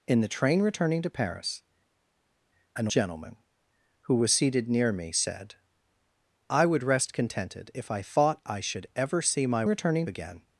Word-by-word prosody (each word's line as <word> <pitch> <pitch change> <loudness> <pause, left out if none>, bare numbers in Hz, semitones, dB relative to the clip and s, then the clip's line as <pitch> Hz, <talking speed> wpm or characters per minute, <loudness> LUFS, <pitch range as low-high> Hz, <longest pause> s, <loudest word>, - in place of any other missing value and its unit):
In 125 -4 +4
the 110 - 0
train 145 - +2
returning 170 -6 +1
to 175 - -2
Paris, - - -4 1.1
an 115 -2 -2
gentleman 85 -6 -2 0.6
who 130 - +2
was 115 -1 +5
seated 130 -5 +2
near 120 -1 +2
me 85 -4 -7
said, - - -1 1.0
"I 165 - +5
would 155 -6 +1
rest 130 0 +2
contented 115 -1 -5
if 125 -4 -10
I 105 -2 -4
thought 150 +9 +2
I 105 -2 -6
should 95 - -5
ever 135 +7 -1
see 140 -3 +2
my 115 -3 0
returning 165 -5 0
again!" - - -11
125 Hz, 160 wpm, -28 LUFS, 110-160 Hz, 1.1 s, was